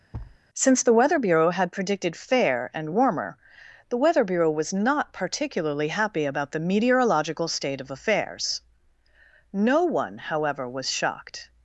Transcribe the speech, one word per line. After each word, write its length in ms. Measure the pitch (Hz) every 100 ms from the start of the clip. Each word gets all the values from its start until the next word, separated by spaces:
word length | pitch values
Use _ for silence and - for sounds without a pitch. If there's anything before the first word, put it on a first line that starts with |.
| _ - - _ _
Since 280 | - 269 254
the 100 | -
Weather 260 | 226 277 339
Bureau 320 | 208 160 165
had 220 | 175 180
predicted 420 | - 185 196 175
fair 560 | - - 262 175 123 127
and 200 | 160 156
warmer, 440 | 185 262 151 95 - _ - - - _
the 80 | 240
Weather 280 | 302 330
Bureau 260 | 196 180 160
was 220 | 151 156
not 400 | 190 226 294 -
particularly 760 | - 180 - 202 190 156 143 151
happy 360 | 170 214 165
about 260 | 143 143 143
the 80 | 156
meteorological 880 | 165 202 247 254 240 156 156 156 165
state 340 | - 143 135
of 100 | 135
affairs. 720 | 135 - 190 - 92 - - _ _ _ _ _ _ - _ _
No 320 | 196 220 294
one, 340 | 349 170 107 104
however 500 | - 156 151 139 127
was 220 | 131 131
shocked. 600 | - 156 - - - - _